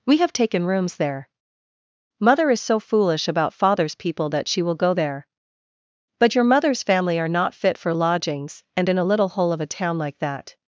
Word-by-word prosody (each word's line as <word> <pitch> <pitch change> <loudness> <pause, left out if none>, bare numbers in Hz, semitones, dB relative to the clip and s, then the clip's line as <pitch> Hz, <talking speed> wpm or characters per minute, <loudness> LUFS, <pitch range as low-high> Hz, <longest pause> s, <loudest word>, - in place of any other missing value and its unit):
We 280 +4 +6
have 345 0 +1
taken 220 -7 0
rooms 185 -1 -2
there. 140 -5 -4 0.9
Mother 265 +8 +4
is 240 -4 +2
so 225 -2 +1
foolish 195 -8 +1
about 165 -3 0
father's 190 -5 +1
people 165 -4 -4
that 150 -1 -3
she 185 - 0
will 170 -1 -1
go 180 +2 +1
there." 145 -5 -3 0.9
"But 235 -1 +4
your 245 - +4
mother's 265 +1 +3
family 180 -3 +1
are 165 - -2
not 175 +2 0
fit 190 -2 -1
for 170 - -3
lodgings, 165 -3 -2
and 185 0 +1
in 185 0 +2
a 180 - +1
little 200 +1 +2
hole 180 -2 -1
of 165 -1 -3
a - - -3
town 170 +2 -4
like 145 -3 -6
that. 140 -3 -7
180 Hz, 200 wpm, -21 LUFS, 160-210 Hz, 0.9 s, We